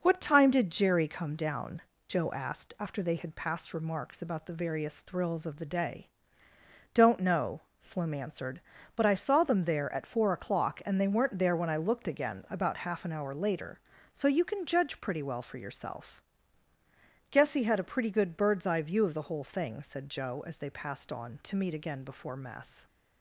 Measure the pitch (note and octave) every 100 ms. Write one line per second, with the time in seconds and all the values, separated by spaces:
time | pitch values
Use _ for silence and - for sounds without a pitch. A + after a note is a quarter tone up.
0 | F4+ F#4 - C#4+ C#4 C4 F#3+ - G3 F3
1 | D#3 - D#3 D#3 D#3 C3+ - D#3+ - _
2 | - F#3 E3 - C3 - - - G3+ -
3 | E3+ E3 E3 - E3 E3 - D#3+ D#3+ D#3
4 | - - E3+ D#3+ - E3 E3+ D#3 D3+ -
5 | - F3+ F3 E3 D#3 D3 D3+ E3+ D3 -
6 | - _ _ _ - _ - - _ -
7 | A#3 - F3+ E3 G#2+ C3+ _ _ - F#3
8 | E3 C#3+ C3+ - C3 C3+ _ - - -
9 | G#3+ F#3+ - C#4+ E4+ G#3 E3+ D3+ C#3+ C#3
10 | - A3+ G#3+ F3 - F#3+ A#2 - - F#3+
11 | G3 G#3 B3+ F#3 F3+ E3+ E3+ D#3 E3+ A#3+
12 | - C#3 B2 G2 - F#3 F3 - F3+ E3+
13 | F3 D#3+ C3+ C#3+ G#3 F#3 F2 - _ -
14 | - - C#4+ C#4+ F4 G4+ E4 E4+ D#4+ -
15 | - D#3+ C#3 B2 - B2+ G2+ - - -
16 | - - _ _ _ _ _ _ _ _
17 | _ _ _ C#4 D4 C#4+ A3 G#3 F3 -
18 | A3+ G3+ F#3+ E3 G#3 G3+ F#3+ E3 D#3 G3+
19 | G#3 D#3 - D#3 C3+ F#3+ C#3+ A2+ - C#3
20 | C#3 - C3 C3 - D3+ C#3+ - D3 C3+
21 | - B2 A#2+ A2+ - G3 F#3+ D3+ D#3+ C#3
22 | C3 - D3 C3 C3 A2+ - - - _
23 | _ _